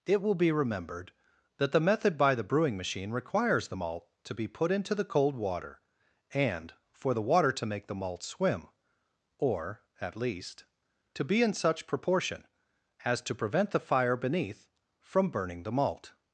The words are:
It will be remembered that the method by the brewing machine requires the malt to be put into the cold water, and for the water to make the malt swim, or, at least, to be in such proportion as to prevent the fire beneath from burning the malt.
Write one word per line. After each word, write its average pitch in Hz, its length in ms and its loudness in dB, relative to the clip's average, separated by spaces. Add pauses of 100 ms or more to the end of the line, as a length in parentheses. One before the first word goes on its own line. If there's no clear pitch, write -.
It 196 160 2
will 208 140 2
be 170 160 4
remembered 95 600 -2 (460)
that 139 140 2
the 165 80 6
method 190 380 2
by 139 180 6
the 113 80 -2
brewing 135 320 2
machine 95 360 -4
requires 156 560 0
the - 80 -8
malt 87 340 -6 (160)
to - 100 -10
be 110 140 -4
put 170 240 -2
into 196 240 0
the 202 80 -2
cold 143 320 2
water, 87 460 -6 (500)
and 101 420 -2 (180)
for 131 220 -2
the 113 80 0
water 139 300 4
to - 140 -6
make 104 220 -6
the 101 80 -6
malt 92 280 -8
swim, 139 440 -2 (680)
or, 101 440 -2 (180)
at 92 160 -8
least, 110 480 -8 (500)
to 151 100 -4
be 202 180 2
in 220 120 2
such - 340 0
proportion - 580 -2 (580)
as 123 180 0
to - 140 -4
prevent 156 360 0
the - 80 0
fire 127 360 2
beneath 127 540 -4 (300)
from 190 300 0
burning 90 340 -4
the 107 80 -4
malt. 120 420 -2 (200)